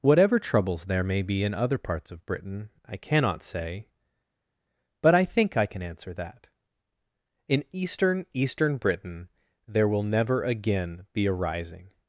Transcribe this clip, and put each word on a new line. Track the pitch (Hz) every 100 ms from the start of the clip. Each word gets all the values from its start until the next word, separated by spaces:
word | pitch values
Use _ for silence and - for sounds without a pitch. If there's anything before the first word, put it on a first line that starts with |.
Whatever | 135 151 202 233
troubles | - 110 95 85
there | 92 92
may | 92 98
be | 95 98
in | 101
other | 98 123 131
parts | - 82 -
of | 85
Britain | - 95 98 98 110 _
I | - 107
cannot | - 151 120 85
say, | - 87 82 92 - _ _ _ _ _ _ _ _ _ _ _
but | 156
I | 175
think | 185 - 214 -
I |
can | 104 101
answer | 87 82 -
that | 87 85 - _ _ _ _ _ _ _ _ _ _ -
in | 139 -
Eastern | 185 185 - 190 185 -
Eastern | 127 135 - 151 139
Britain | 101 87 92 85 87 _ _ _ -
there | 107 107
will | 104
never | 104 110 113 127
again | 123 113 107 98 87 87 101
be | 107
a | 98
rising." | 90 87 85 85 85 92 _